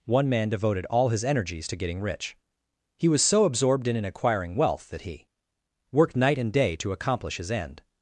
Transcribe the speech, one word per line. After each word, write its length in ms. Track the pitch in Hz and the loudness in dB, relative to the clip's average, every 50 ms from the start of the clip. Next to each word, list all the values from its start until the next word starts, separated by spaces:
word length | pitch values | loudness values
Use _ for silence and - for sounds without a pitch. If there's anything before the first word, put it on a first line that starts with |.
| _ | _
One 240 | - 113 135 143 135 | 2 2 2 2 2
Man 200 | 127 113 110 107 | 0 0 0 0
devoted 360 | 113 101 107 107 104 92 90 | -2 0 0 0 0 -2 -4
all 220 | - 117 120 131 120 | 0 0 2 2 2
his 140 | 113 101 113 | 0 0 0
Energies 460 | 131 147 127 95 85 90 80 80 | 0 0 0 -2 -4 -6 -8 -8
to 80 | - - | -8 -8
Getting 260 | 87 92 85 85 92 | -6 -4 -4 -4 -4
Rich. 360 | 101 104 80 - - - - _ _ _ _ _ _ _ _ _ _ _ _ | -4 -4 -6 -6 -8 -14 -14 _ _ _ _ _ _ _ _ _ _ _ _
He 120 | _ - 170 | _ 2 4
was 140 | 151 135 - | 4 4 2
so 220 | - 202 214 214 | 4 4 4 4
absorbed 420 | 175 123 110 135 131 135 131 117 | 4 2 2 2 2 2 2 0
in 100 | 123 117 | -2 -2
in 80 | 113 104 | -2 -2
Acquiring 500 | 95 - - - 123 110 98 90 85 90 | -4 -6 -2 0 0 0 0 -4 -4 -2
Wealth 340 | 113 156 101 73 - - - | 0 0 0 0 -4 -8 -12
that 120 | - 82 | -12 -10
he 260 | - 90 78 - _ _ _ _ _ _ _ _ _ _ _ _ _ _ | -10 -10 -12 -12 _ _ _ _ _ _ _ _ _ _ _ _ _ _
Worked 260 | - 139 165 156 - | 2 2 2 4 2
Night 220 | 123 127 139 151 | 2 2 2 2
and 160 | 135 120 110 98 | 0 -2 0 2
Day 220 | 139 131 95 82 | 2 2 2 0
to 140 | - - 101 | -2 -4 -6
Accomplish 460 | 95 - - 139 127 113 - 80 - | -6 -4 -2 -4 -2 -2 -4 -8 -8
his 120 | - 85 87 | -8 -6 -6
End. 320 | 117 107 85 69 67 - _ _ _ _ | -4 -6 -6 -8 -12 -18 _ _ _ _